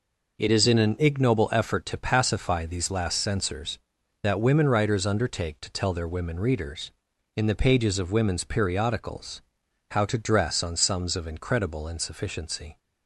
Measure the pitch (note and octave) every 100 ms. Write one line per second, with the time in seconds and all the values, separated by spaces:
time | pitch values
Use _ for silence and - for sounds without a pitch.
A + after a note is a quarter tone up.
0 | _ _ _ - G#2+ A2 A#2 A#2 G#2+ G#2+
1 | D3+ C#3 B2+ A2+ G#2+ A2+ - F#2+ - -
2 | - B2+ - G#2+ - E2+ E2 F2+ - F#2+
3 | E2+ - - G2 - - - - _ _
4 | _ _ G2+ G2 A#2+ D3+ D3 A#2 G#2 G2+
5 | G2+ G#2 B2 - E2 D2+ - - G2 E2+
6 | E2+ F2+ F2 E2 A2+ B2+ D2+ D2 - _
7 | _ _ _ - G#2+ G#2 C3 C3 A2+ F#2
8 | F2 A2 G#2+ F2 - - G2 F#2 A#2 G#2+
9 | - - - - _ _ _ _ _ G#2
10 | G#2 A#2 G#2+ G#2+ E2 - E2+ E2+ - F#2
11 | F2+ F2+ D#2+ D#2 - B2 F2+ D2+ D#2 E2
12 | - E2+ G2+ - D#2 - D#2 - _ _